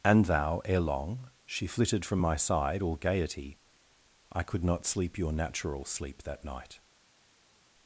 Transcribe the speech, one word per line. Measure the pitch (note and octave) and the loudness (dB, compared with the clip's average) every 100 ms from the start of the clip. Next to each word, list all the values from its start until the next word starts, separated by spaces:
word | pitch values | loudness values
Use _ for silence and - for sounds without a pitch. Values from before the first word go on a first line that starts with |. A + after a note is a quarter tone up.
And | G2+ G#2+ | 8 8
thou, | F2+ D#2 D2+ E2+ | 6 2 2 -2
ere | F2+ F#2 | 0 2
long, | E2 C#2 D#2 B2+ B2+ _ | 2 -2 -4 -8 -10 _
She | - - F#2 | -12 -8 -6
flitted | - A#2 G#2 | 0 2 0
from | - F#2+ | 0 2
my | E2+ | 2
side | D#2+ - E2+ C#2 F#2+ | 2 0 2 0 0
all | F#2 | -2
gaiety, | D#2+ F2+ F#2+ D#2 - C#2 - _ _ _ _ _ _ _ | 0 0 0 0 -4 -12 -16 _ _ _ _ _ _ _
I | F2 | -6
could | E2+ F#2 | -4 0
not | F2 F2 | 2 0
sleep | - G#2 F2+ - | 0 0 -2 0
your | E2 | -2
natural | D#2 D#2+ - - C#2 | 0 -2 -4 -6 -6
sleep | C2+ - C#2 C2+ | -6 -8 -8 -10
that | - C2 | -10 -10
night. | D2 C2 - - _ _ _ _ _ _ _ _ _ _ | -10 -12 -14 -20 _ _ _ _ _ _ _ _ _ _